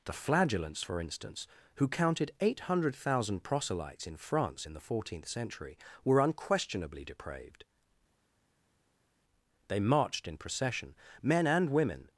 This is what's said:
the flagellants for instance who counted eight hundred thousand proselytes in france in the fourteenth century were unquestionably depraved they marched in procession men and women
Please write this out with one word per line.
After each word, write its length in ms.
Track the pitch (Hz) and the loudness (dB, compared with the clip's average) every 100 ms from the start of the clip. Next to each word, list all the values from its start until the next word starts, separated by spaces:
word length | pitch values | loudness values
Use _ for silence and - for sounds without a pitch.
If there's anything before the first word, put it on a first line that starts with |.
the 80 | - | -8
flagellants 680 | - - 160 175 98 78 78 | -6 2 4 4 2 -2 -6
for 220 | - 87 | -4 -4
instance 440 | 82 - 98 98 - - _ | -4 -8 -10 -12 -14 -18 _
who 140 | - 139 | 0 0
counted 420 | - 170 160 151 - | 2 2 2 -2 2
eight 200 | 208 - | 0 0
hundred 340 | - 180 156 | 0 2 2
thousand 480 | - 143 131 104 95 | 0 0 2 2 -2
proselytes 640 | - 143 - 90 76 - | 0 -2 0 -4 -4 -8
in 120 | 87 78 | -10 -10
france 500 | - 156 104 67 | -2 0 0 -4
in 80 | - | -12
the 80 | 78 | -12
fourteenth 480 | - 113 - 85 - | -4 -4 -4 -10 -8
century 480 | 117 117 - 76 - - - | -6 -6 -8 -12 -14 -20 -4
were 160 | 131 135 | 4 6
unquestionably 880 | 143 156 - 196 - 101 78 71 | 4 0 0 0 0 -6 -6 -10
depraved 580 | 71 - - 67 64 - - _ _ _ _ _ _ _ _ _ _ _ _ _ _ _ _ _ _ _ - | -12 -12 -10 -10 -12 -20 -20 _ _ _ _ _ _ _ _ _ _ _ _ _ _ _ _ _ _ _ -4
they 120 | 98 | 0
marched 460 | 101 147 117 - - | 4 4 2 -2 -8
in 120 | 78 | -10
procession 580 | - - 131 - 67 - - - | -8 -2 -2 -2 -10 -18 -20 -2
men 240 | 120 170 160 | 2 4 6
and 240 | 170 170 | 4 4
women 380 | 143 135 67 - | 4 2 -2 -12